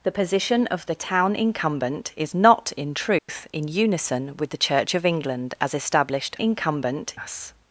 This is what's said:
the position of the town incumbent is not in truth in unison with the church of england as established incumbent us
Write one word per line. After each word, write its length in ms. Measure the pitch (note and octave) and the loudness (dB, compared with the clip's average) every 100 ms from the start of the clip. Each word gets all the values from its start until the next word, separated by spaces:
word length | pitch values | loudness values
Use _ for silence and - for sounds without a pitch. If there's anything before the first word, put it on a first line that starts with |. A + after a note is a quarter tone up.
the 80 | F#3+ | -2
position 540 | - F3+ G3 - A#3+ A#3+ | -2 0 0 2 2 2
of 200 | F3+ - | -2 -4
the 80 | |
town 400 | D#3+ - F#3 F#3 | -6 0 2 2
incumbent 760 | G#3 A3 A3 D#3+ D3 B2 D3 - | 2 0 0 -2 0 -2 -4 -8
is 180 | - D#3 | -6 -4
not 380 | F3 G#3+ A3+ - | 6 8 6 2
in 240 | - D3 | -6 -6
truth 520 | C#3+ - F#3 - - - | -4 0 0 0 -14 -10
in 140 | D#3 D3+ | -6 -2
unison 680 | E3+ A3 F3 - B2+ C#3 C#3+ | 2 2 2 0 -4 -4 -6
with 120 | D3 | -6
the 80 | - | -2
church 380 | - C#3 - | 2 2 2
of 100 | F3+ | 2
england 480 | F3 E3 C3+ B2+ B2+ - | 2 0 -2 -4 -4 -2
as 140 | C#3 | -2
established 640 | D3 - D#3 C#3 C#3 - - | -2 2 2 2 -2 -4 -2
incumbent 760 | A3+ A3 E3 D3 B2 C#3 - | -2 0 0 0 -2 -4 -8
us 400 | - - - - _ _ | -12 -14 -12 -14 _ _